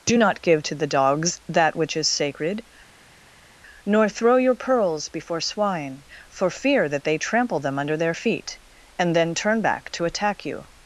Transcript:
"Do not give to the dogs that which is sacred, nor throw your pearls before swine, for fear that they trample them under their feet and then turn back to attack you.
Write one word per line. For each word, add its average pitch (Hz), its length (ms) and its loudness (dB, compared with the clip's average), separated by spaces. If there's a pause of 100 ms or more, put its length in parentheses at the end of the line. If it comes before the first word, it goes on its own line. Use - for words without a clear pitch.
"Do 233 140 2
not 220 260 2
give 156 220 4
to - 120 -6
the 143 120 -4
dogs 143 640 0
that 160 280 2
which 160 200 -4
is 156 120 -2
sacred, 156 560 -4 (1200)
nor 214 240 4
throw 226 280 4
your 254 180 4
pearls 202 540 0
before 165 320 -6
swine, 151 640 -4 (240)
for 185 220 -2
fear 262 380 2
that 143 160 -2
they 156 140 0
trample 220 400 0
them 139 220 -2
under 147 160 -2
their 165 180 0
feet - 460 -4 (400)
and 175 160 2
then 170 180 2
turn 214 300 0
back - 300 -2
to 170 120 -4
attack 202 400 -4
you. 147 220 -10 (180)